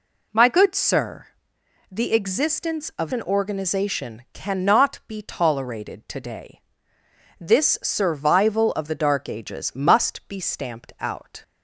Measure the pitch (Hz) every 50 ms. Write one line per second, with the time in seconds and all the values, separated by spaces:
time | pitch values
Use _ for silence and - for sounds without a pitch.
0 | _ _ _ _ _ _ - 220 240 247 240 339 403 370 - - - - 190 156
1 | 120 104 85 - - - _ _ _ _ _ _ _ _ _ _ _ _ 185 190
2 | 240 170 214 233 196 190 185 202 285 320 - - - 330 320 311 302 - _ -
3 | 165 156 262 233 - - 196 202 196 196 202 196 190 180 - 190 196 202 - -
4 | 135 120 110 113 - _ _ - - 208 196 190 180 196 208 233 277 277 - -
5 | _ _ 220 214 208 - - - 175 160 147 139 135 123 117 107 104 - 90 107
6 | _ - - 143 123 123 113 95 80 - - _ _ _ _ _ _ _ _ _
7 | _ _ _ _ _ _ _ _ 170 165 220 285 302 - - - - - - -
8 | 202 175 156 139 143 151 - 185 208 220 202 220 226 220 - - 151 151 156 -
9 | 151 147 143 135 _ - 110 113 107 - 104 76 - - _ 131 143 156 196 247
10 | - - _ - _ _ 202 190 - - - - 143 123 117 113 - - - _
11 | 120 120 95 62 - _ - - - _ _ _